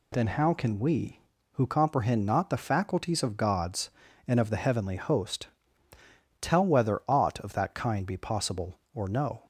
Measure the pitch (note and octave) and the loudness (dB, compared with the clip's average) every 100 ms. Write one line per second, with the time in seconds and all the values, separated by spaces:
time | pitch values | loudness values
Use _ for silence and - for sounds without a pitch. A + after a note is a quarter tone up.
0 | _ A#2+ A2+ - D#3 E3+ A#2+ G2+ C3+ C3+ | _ 0 0 2 0 2 -2 0 0 0
1 | G2 - _ _ _ - B2+ D#3 D#3 C3+ | -2 -10 _ _ _ -2 0 2 2 2
2 | G#2+ A#2 G2+ C3 F#3 B2 - C#3+ - F3 | 2 2 4 2 2 -4 0 0 2 -2
3 | - E3 C3 G#2 G#2+ F#2+ F2 - - _ | -2 -2 -2 0 2 2 -2 -6 -10 _
4 | - _ - A#2+ G#2+ G#2 C3+ A#2 G2 F#2 | -20 _ 0 2 2 0 0 0 -2 -4
5 | - C3+ F2+ - - _ _ _ _ - | 0 0 0 -8 -12 _ _ _ _ -20
6 | - - _ _ - E3+ G3 C#3 G#2+ G2+ | -20 -20 _ _ 0 2 6 4 4 0
7 | - C#3 E2+ - G2+ G#2 F#2+ - B2 G#2 | 0 2 2 -2 -8 -4 -4 -4 -2 -2
8 | F#2 F#2 - G#2+ - F#2 F2 - _ B2+ | -4 -8 -4 -4 -2 -4 -8 -12 _ -6
9 | F#2+ A#2 C#3+ A2+ | -2 -2 -2 -6